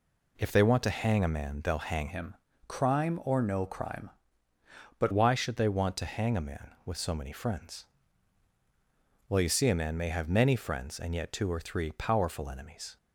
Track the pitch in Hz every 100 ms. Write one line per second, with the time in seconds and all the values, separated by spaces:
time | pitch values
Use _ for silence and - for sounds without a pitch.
0 | _ _ _ - 107 104 104 123 104 -
1 | 113 107 87 78 71 71 85 78 - 82
2 | 73 90 85 - _ _ - - 131 139
3 | 160 170 - 131 110 98 92 - - -
4 | - _ _ _ _ _ _ - - _
5 | 92 98 117 127 - 117 110 95 95 -
6 | 76 - 113 107 71 69 - - - 87
7 | - 80 69 - 117 87 87 - - _
8 | _ _ _ _ _ _ _ _ _ _
9 | _ _ _ 98 87 - 131 87 78 82
10 | 85 85 80 98 131 123 - 71 67 -
11 | 85 85 80 - 98 85 - 92 80 -
12 | - 110 85 - 71 67 71 - - -
13 | _